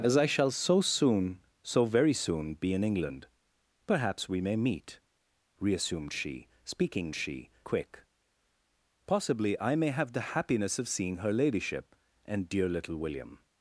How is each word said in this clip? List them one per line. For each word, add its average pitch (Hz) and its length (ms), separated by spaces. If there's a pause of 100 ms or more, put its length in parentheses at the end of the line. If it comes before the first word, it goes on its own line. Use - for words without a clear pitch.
'As 123 140
I 147 80
shall 143 240
so 180 320
soon, 98 600 (200)
so - 240
very 123 280
soon 78 420
be 92 180
in 95 100
England, 80 440 (580)
perhaps 127 420
we 92 140
may 98 140
meet,' 110 440 (600)
reassumed 85 520
she, 65 360 (180)
speaking 151 480
she - 360 (120)
quick - 420 (1040)
'possibly 113 540
I 127 160
may 156 140
have 131 200
the 120 240
happiness 113 440
of 123 100
seeing 90 280
her 104 160
Ladyship 110 600 (300)
and 101 240
dear 95 200
little 85 280
William.' 67 420 (220)